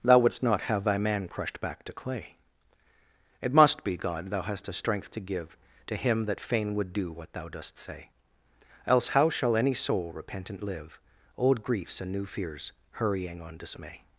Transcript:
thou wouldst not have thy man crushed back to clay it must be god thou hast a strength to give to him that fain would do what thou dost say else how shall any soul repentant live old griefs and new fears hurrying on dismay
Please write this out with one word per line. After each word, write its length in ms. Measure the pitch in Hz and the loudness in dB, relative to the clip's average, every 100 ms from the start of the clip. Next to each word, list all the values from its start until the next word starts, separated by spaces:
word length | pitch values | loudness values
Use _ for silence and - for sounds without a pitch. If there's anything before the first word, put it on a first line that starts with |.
thou 160 | 123 127 | 10 8
wouldst 220 | 120 - | 8 2
not 200 | 123 101 | 0 0
have 220 | - 104 | 0 0
thy 140 | 104 101 | 2 2
man 300 | 104 104 90 | 2 0 -4
crushed 340 | - 82 - | -6 -6 -6
back 220 | 90 73 | -8 -8
to 100 | - | -12
clay 440 | - 131 127 - _ _ _ _ _ _ _ _ _ _ _ | -10 -8 -8 -10 _ _ _ _ _ _ _ _ _ _ _
it 120 | 127 | 2
must 300 | 143 147 - | 8 8 6
be 140 | 104 90 | -4 -2
god 320 | 92 82 92 | -4 -4 -4
thou 120 | 98 | -4
hast 260 | 90 101 - | -4 -6 -6
a 60 | |
strength 380 | 92 - 104 - | -2 0 -2 -4
to 80 | - | -10
give 380 | 95 92 82 - _ - - | -4 -6 -6 -16 _ -20 -10
to 80 | |
him 300 | 107 131 113 | -2 0 0
that 140 | 107 - | 0 -4
fain 360 | - 113 107 | -2 -2 0
would 180 | 104 92 | -2 -2
do 180 | 95 90 | -2 -4
what 220 | 82 80 | -6 -10
thou 140 | 87 82 | -10 -10
dost 320 | 80 - - | -10 -10 -12
say 320 | - 73 - _ _ _ _ _ _ - - | -12 -12 -14 _ _ _ _ _ _ -14 2
else 220 | 123 - | 2 4
how 220 | 139 127 | 4 4
shall 260 | - 127 110 | 2 2 4
any 180 | 135 | 2
soul 380 | 127 - 104 85 | 2 0 0 -2
repentant 500 | 80 - 95 90 101 | -8 -8 -8 -8 -6
live 380 | 101 87 76 - _ _ _ - | -6 -6 -10 -18 _ _ _ 0
old 260 | 127 123 | 2 2
griefs 380 | 117 110 85 - | 2 -2 -2 -8
and 120 | 92 | -4
new 140 | 98 98 | -4 -4
fears 460 | - 87 73 - _ _ | -4 -6 -6 -12 _ _
hurrying 500 | - 110 98 90 85 | -2 0 0 -2 -8
on 160 | 82 80 | -12 -12
dismay 460 | - - 80 - _ | -12 -10 -12 -14 _